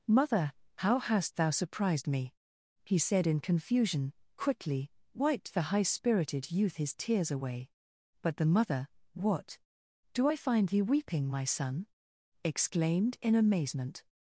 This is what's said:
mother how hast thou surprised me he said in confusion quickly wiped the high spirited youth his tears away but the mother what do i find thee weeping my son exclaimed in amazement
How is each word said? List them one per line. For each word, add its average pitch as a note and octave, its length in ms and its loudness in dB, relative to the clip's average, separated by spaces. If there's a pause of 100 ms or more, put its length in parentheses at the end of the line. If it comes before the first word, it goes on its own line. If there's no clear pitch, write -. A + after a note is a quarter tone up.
mother G#3+ 460 2 (240)
how G#3+ 220 2
hast A3 360 -2
thou D#3+ 160 2
surprised F3 560 -2
me C3 260 -4 (520)
he F#3+ 120 0
said F3+ 300 2
in D#3 120 2
confusion E3 720 0 (220)
quickly C#3+ 560 -4 (220)
wiped - 400 -2
the E3+ 100 0
high F#3+ 200 0
spirited F3+ 680 -2
youth F#3 260 0
his D3 160 -4
tears G3+ 380 -2
away B2+ 380 -6 (520)
but D#3+ 160 -2
the D#3+ 80 2
mother D#3 420 2 (260)
what F#3 460 -4 (540)
do B3+ 140 2
i D4+ 100 2
find A3+ 340 0
thee G3+ 140 2
weeping F#3+ 440 0
my C3+ 160 -2
son C3+ 440 -4 (560)
exclaimed E3+ 760 0
in A3 140 2
amazement D#3+ 680 0 (200)